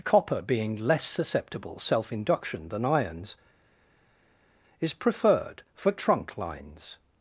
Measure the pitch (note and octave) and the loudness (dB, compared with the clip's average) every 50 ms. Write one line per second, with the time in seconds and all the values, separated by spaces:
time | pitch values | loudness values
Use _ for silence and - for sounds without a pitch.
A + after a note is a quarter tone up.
0 | - - - G3+ G3 - C#3 G2 E2+ - B2+ A2+ A2 A2 A2 G#2 A2 B2 E3 - | 2 6 4 4 4 4 -4 -4 0 0 0 0 0 -2 -4 -2 2 2 2 2
1 | - - - - D#3+ - - C3 - - - A2 - E2 - - - - C#3 A2+ | 0 -4 -4 -4 -2 0 0 -2 -2 -2 -12 -10 -10 -10 -8 -6 0 0 2 0
2 | A2 - A#2 G#2+ G#2+ E3 E3+ - - - - F#2 D#2 E2 G2 G#2 A#2+ C3 D#3 D3+ | 0 -2 -6 -4 0 0 0 0 0 -8 -8 -8 -8 -6 -4 -2 0 2 2 2
3 | A#2 D#2+ D#2+ E2 - - - _ _ _ _ _ _ _ _ _ _ _ _ _ | 2 0 -6 -10 -12 -12 -14 _ _ _ _ _ _ _ _ _ _ _ _ _
4 | _ _ _ _ _ _ _ _ _ _ _ _ _ _ _ _ E3 D#3+ - _ | _ _ _ _ _ _ _ _ _ _ _ _ _ _ _ _ -4 -4 -4 _
5 | - A#3+ - - - G#3+ E3+ G#2+ - - - - - _ _ - - G3 G3+ - | 0 0 2 4 6 6 6 6 2 -8 -14 -16 -20 _ _ 0 0 0 0 2
6 | - - F#3 A2+ - - - - F#2+ E2 D#2 C#2+ C#2+ D2+ D2+ - - - - _ | 2 2 2 2 0 -8 -8 -8 -8 -8 -8 -10 -14 -18 -18 -18 -18 -20 -20 _
7 | _ _ _ _ | _ _ _ _